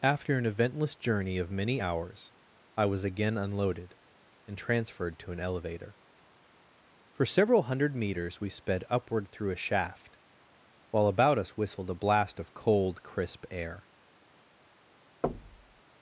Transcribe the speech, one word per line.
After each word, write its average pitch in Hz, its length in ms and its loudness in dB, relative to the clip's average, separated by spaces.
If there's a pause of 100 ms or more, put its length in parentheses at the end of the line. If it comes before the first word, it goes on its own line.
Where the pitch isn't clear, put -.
After 143 320 2
an 123 120 2
eventless 127 480 0
journey 95 420 0
of 90 140 -2
many 107 280 0
hours 87 540 -4 (460)
I 107 80 4
was 98 180 0
again 104 340 0
unloaded 98 600 -2 (500)
and 101 100 -10
transferred 110 640 -2
to - 140 -10
an 85 80 -6
elevator. 85 560 -6 (1120)
For - 140 0
several 214 380 4
hundred 135 340 0
metres 90 420 -2
we 101 100 -4
sped 92 400 -2
upward 113 380 -2
through 101 240 -4
a 90 60 -2
shaft, - 600 -2 (760)
while 107 160 4
about 123 300 4
us 95 200 -4
whistled 98 320 -4
a 90 60 -4
blast 101 440 2
of 98 140 -12
cold, 98 500 2
crisp - 480 -6
air. 85 380 -8 (2250)